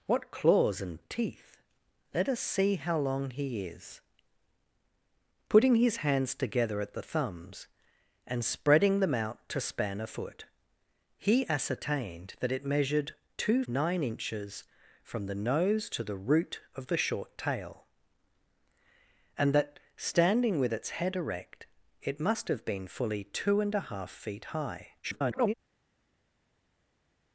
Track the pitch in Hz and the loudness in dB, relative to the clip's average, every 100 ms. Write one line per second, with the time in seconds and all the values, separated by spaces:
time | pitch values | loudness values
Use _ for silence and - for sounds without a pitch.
0 | - 247 - - 156 196 123 92 92 82 | 0 -2 -2 2 6 6 4 0 -6 -8
1 | _ - 214 - - - _ _ _ _ | _ -4 -4 -4 -20 -20 _ _ _ _
2 | _ 160 202 240 - - 196 185 147 160 | _ -2 0 -2 -2 2 2 2 0 0
3 | 139 135 139 123 139 113 92 85 - - | 2 0 -2 -4 -2 -2 -4 -8 -16 -20
4 | _ _ _ _ _ _ _ _ _ _ | _ _ _ _ _ _ _ _ _ _
5 | _ _ _ _ _ 214 262 226 240 - | _ _ _ _ _ 6 8 6 4 2
6 | 147 135 131 - 120 123 113 104 104 113 | 2 2 0 -2 -2 0 0 0 -4 -6
7 | - 160 123 87 87 - - _ _ _ | -4 -2 -2 -4 -10 -14 -18 _ _ _
8 | _ _ - 120 117 - 147 156 196 196 | _ _ -6 -4 -4 -2 4 6 6 2
9 | 185 120 110 - _ 139 - - 104 98 | 2 0 -2 -6 _ -6 -6 -4 -4 -4
10 | 110 - 92 - - _ _ _ _ _ | -6 -6 -8 -10 -20 _ _ _ _ _
11 | _ _ - 247 - 147 - 135 - 147 | _ _ 2 2 2 -2 -2 -6 -2 -2
12 | 104 85 92 - 123 131 139 143 135 151 | -4 -8 -14 -6 -4 -2 0 0 2 0
13 | 143 - _ - - 247 240 123 160 180 | -2 -12 _ -6 0 0 2 0 0 0
14 | 135 110 - 107 101 - - _ - _ | -2 -4 -6 -6 -8 -12 -18 _ -20 _
15 | - 117 98 101 110 147 190 214 - - | -8 -6 -4 -2 0 2 2 0 -2 -6
16 | 107 98 101 160 180 - - - 127 170 | -4 -4 2 2 2 -12 -12 -12 -4 -2
17 | - 107 - - 151 123 87 - _ _ | 0 -2 -6 -6 -4 -2 -6 -14 _ _
18 | _ _ _ _ _ _ _ _ _ _ | _ _ _ _ _ _ _ _ _ _
19 | _ _ _ - 143 147 - - _ - | _ _ _ 0 4 4 0 -10 _ -10
20 | - - 175 226 247 165 123 110 - - | -2 2 4 4 2 2 0 -2 -6 -4
21 | 180 185 135 90 - - - _ _ _ | -4 -2 -4 -6 -8 -20 -20 _ _ _
22 | - 143 160 220 - 127 - 98 92 - | -6 -2 -2 -2 -2 -2 -2 -4 -6 -4
23 | 117 107 101 - 202 202 208 202 147 101 | -2 -2 -4 -4 0 2 2 -2 -4 -6
24 | 92 - - 101 - 160 139 85 - _ | -6 -8 -8 -8 -6 -4 -4 -6 -12 _
25 | - - 131 - 214 226 _ _ _ _ | -10 -2 -2 2 0 0 _ _ _ _
26 | _ _ _ _ _ _ _ _ _ _ | _ _ _ _ _ _ _ _ _ _
27 | _ _ _ | _ _ _